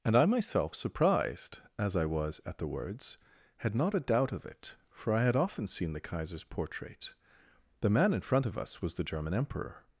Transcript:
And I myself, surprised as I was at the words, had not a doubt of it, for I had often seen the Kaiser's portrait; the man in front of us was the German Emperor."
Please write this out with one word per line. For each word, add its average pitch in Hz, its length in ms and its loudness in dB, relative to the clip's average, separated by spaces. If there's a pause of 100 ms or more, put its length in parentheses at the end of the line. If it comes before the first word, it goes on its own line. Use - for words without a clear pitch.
And 113 140 6
I 135 80 8
myself, 190 480 2
surprised - 840 0 (180)
as 101 180 -2
I 82 100 4
was 78 400 -2
at - 120 -8
the 80 100 -4
words, 71 500 -6 (400)
had 107 180 -2
not 160 180 2
a 196 60 0
doubt - 320 2
of - 140 -8
it, - 300 -14 (140)
for - 240 -2
I 113 100 4
had 123 120 4
often 139 320 0
seen 82 260 -2
the 76 80 -6
Kaiser's 80 420 -6
portrait; - 720 -8 (680)
the 107 80 4
man 151 220 4
in 110 100 0
front 131 260 2
of 110 100 -4
us - 240 -8
was 85 140 -2
the 85 80 -2
German 78 300 -2
Emperor." - 500 -4 (160)